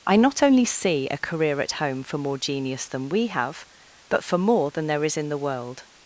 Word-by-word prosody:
I 190 - +5
not 265 +7 +5
only 265 -4 +7
see 165 - +1
a 140 - -3
career 155 -2 -1
at - - -1
home 135 -3 -3
for 155 - -6
more 140 -1 -4
genius 135 -1 -3
than 135 0 -7
we 220 +6 +1
have, - - -4 0.4
but - - +1
for 180 - 0
more 190 -6 +3
than 155 +1 -4
there 150 0 0
is 155 0 0
in 150 -1 -3
the 145 - -3
world." 130 -3 -6
150 Hz, 230 wpm, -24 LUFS, 140-185 Hz, 0.4 s, only